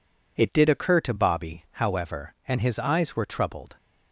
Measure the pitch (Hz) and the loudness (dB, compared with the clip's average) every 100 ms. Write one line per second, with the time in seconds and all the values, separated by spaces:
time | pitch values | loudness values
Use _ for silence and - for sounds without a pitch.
0 | _ _ _ - 110 - 151 143 - 175 | _ _ _ -2 2 4 4 2 2 2
1 | - 107 98 82 82 82 _ - 110 92 | 2 2 2 2 -4 -12 _ -4 -2 -2
2 | 85 76 71 _ - 127 123 120 131 165 | -4 -8 -10 _ -6 -2 -2 -2 -2 -2
3 | 165 - 107 - 95 - - - _ _ | -2 -4 -4 -2 -4 -4 -16 -20 _ _
4 | _ | _